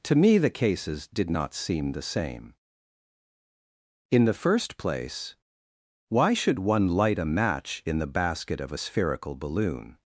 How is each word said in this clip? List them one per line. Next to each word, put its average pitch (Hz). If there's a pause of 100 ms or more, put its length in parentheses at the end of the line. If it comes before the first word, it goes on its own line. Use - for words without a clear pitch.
To 156
me 208
the 151
cases 82
did 90
not 76
seem 76
the 71
same. 62 (1600)
In 120
the 110
first -
place, - (760)
why 147
should 170
one 101
light 101
a 85
match 80
in 80
the 78
basket 85
of 71
a 71
spherical 73
balloon? 73 (180)